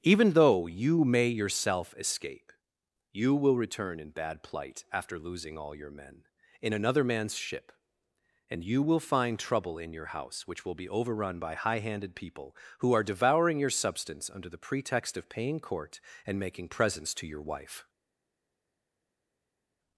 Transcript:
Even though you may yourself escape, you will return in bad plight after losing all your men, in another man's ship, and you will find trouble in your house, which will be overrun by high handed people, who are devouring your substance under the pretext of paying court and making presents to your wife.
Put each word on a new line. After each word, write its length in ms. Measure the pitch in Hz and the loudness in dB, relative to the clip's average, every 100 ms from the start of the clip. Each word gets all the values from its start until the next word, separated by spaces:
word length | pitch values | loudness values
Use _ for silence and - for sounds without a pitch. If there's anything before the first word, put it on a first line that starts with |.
Even 280 | 160 202 220 | 8 8 8
though 340 | 160 151 95 | 10 8 8
you 380 | 85 87 131 165 | 0 -2 2 4
may 240 | 135 120 120 | 6 4 4
yourself 640 | 113 101 - 107 92 85 | 0 -2 0 0 0 -2
escape, 560 | - - - 76 65 _ _ _ _ _ _ _ | -6 -4 -4 -8 -12 _ _ _ _ _ _ _
you 220 | 95 123 | 0 2
will 200 | 143 139 | 6 6
return 440 | 123 110 - 98 80 | 4 0 -4 -6 -6
in 100 | 76 | -10
bad 320 | 76 80 80 | -6 -6 -8
plight 420 | - 76 69 - - | -8 -10 -8 -14 -6
after 280 | 95 - 87 | -6 -6 -10
losing 400 | 82 90 80 78 | -8 -10 -10 -12
all 160 | 76 | -12
your 160 | 76 73 | -12 -14
men, 320 | 71 69 67 _ _ _ _ | -16 -20 -20 _ _ _ _
in 140 | 113 | -2
another 300 | 107 110 139 | 0 2 2
man's 320 | 127 113 107 | 2 0 -2
ship, 360 | - - - - _ _ _ _ _ _ _ _ | -6 -8 -10 -12 _ _ _ _ _ _ _ _
and 140 | 85 | -10
you 180 | 87 127 | 0 0
will 180 | 151 165 | 2 0
find 380 | - 135 120 110 | 2 2 2 -2
trouble 400 | - 113 87 82 | 0 0 0 -8
in 160 | 82 | -8
your 140 | 80 78 | -10 -8
house, 400 | 82 62 - - | -8 -8 -12 -10
which 180 | - | -8
will 80 | 92 | -6
be 160 | 87 92 | -8 -4
overrun 500 | 104 120 107 98 87 | -2 -2 -2 -2 -4
by 160 | 85 | -6
high 260 | 78 113 113 | -4 -2 -2
handed 360 | 110 104 98 - | -4 -6 -8 -10
people, 400 | 90 - 69 - - - | -12 -12 -16 -18 -20 -2
who 160 | 123 | 4
are 100 | 117 | 4
devouring 560 | 104 98 123 156 170 151 | 2 2 4 6 4 2
your 100 | 143 | 0
substance 600 | - 110 - - 73 - | 0 -2 -4 -10 -10 -10
under 180 | 92 87 | -10 -12
the 100 | 82 | -14
pretext 600 | - 139 131 123 - - | -6 -6 -2 -2 -2 -8
of 100 | - | -8
paying 320 | - 123 156 | -6 -4 -4
court 400 | - 87 80 - - - - | -6 -8 -8 -16 -20 -14 -6
and 140 | 98 | -4
making 300 | 95 - 87 | -6 -8 -12
presents 440 | - 110 85 76 | 0 0 0 -8
to 140 | - 80 | -8 -8
your 140 | 76 | -10
wife. 420 | 76 73 69 - - _ _ _ _ _ _ _ _ _ _ _ _ _ _ _ _ _ _ _ _ | -8 -8 -10 -18 -18 _ _ _ _ _ _ _ _ _ _ _ _ _ _ _ _ _ _ _ _